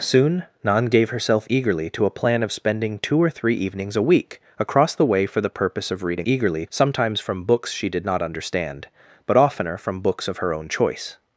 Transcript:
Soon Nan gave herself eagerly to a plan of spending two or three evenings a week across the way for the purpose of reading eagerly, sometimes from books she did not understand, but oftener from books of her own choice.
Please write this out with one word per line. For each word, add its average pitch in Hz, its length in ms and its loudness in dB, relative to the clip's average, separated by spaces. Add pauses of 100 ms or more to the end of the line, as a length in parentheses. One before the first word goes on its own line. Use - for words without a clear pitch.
Soon 156 440 2 (180)
Nan 110 240 2
gave 113 240 4
herself 113 360 0
eagerly 107 440 0
to 107 140 0
a 95 120 -2
plan 117 240 2
of 107 100 -2
spending 107 460 -2
two 147 240 0
or 170 80 2
three 117 260 0
evenings 98 400 -4
a 107 60 2
week 147 400 2 (160)
across 143 380 2
the 160 100 4
way 98 220 2
for 107 140 -2
the 101 80 -2
purpose - 420 -4
of 95 100 -4
reading 87 260 -2
eagerly, 101 460 0
sometimes 123 500 0
from 95 240 -6
books 117 300 0
she 101 160 -4
did 87 160 -4
not 92 160 -2
understand, 80 680 -6 (380)
but 104 100 2
oftener 107 400 2
from 95 240 -6
books 95 260 -2
of 92 120 -6
her 87 160 -2
own 80 160 -8
choice. - 480 -2 (180)